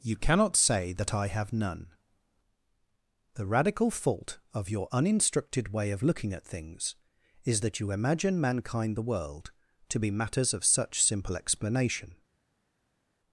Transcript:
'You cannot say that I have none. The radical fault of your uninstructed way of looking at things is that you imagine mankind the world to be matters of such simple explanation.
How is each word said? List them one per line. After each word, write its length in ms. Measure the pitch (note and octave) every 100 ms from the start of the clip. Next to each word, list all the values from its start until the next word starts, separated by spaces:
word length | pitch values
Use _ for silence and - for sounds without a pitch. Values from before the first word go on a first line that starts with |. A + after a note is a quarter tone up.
'You 120 | A#2
cannot 400 | G#2+ - F3 G#3+
say 380 | - - G#2+ F2+
that 200 | F2+ G#2
I 140 | G#2+ G2+
have 260 | G#2+ G2+
none. 400 | A2+ G#2 E2 E2+ _ _ _ _ _ _ _ _ _ _ _ _ _ _
The 100 | -
radical 460 | G2 A#2 F3 G#3 A3+
fault 480 | - C#3+ G2 - - _
of 160 | A2+ F#2
your 220 | G#2 F#2+
uninstructed 800 | B2+ F3+ G#3+ - D3 - C3+ G#2
way 180 | G#2+ G#2
of 120 | G2
looking 300 | C#3 E3 G#2+
at 120 | F#2
things 500 | - F2+ D#2+ - - - _ _ _ -
is 180 | - A2
that 200 | A2 -
you 100 | G#2
imagine 480 | G2+ A#2+ E3 G3 F3+
mankind 580 | C3+ B2 - A#2 A2
the 60 | G#2+
world 500 | A2+ G#2 D2 D2 - _ _ _ _
to 100 | B2
be 120 | G#2+
matters 420 | G2+ A2 - B2+
of 100 | G2
such 380 | - - - -
simple 340 | - G#2+ -
explanation. 800 | F2+ - - G#2+ B2+ B2 - - - _ _ _ _ _ _ _ _ _ _ _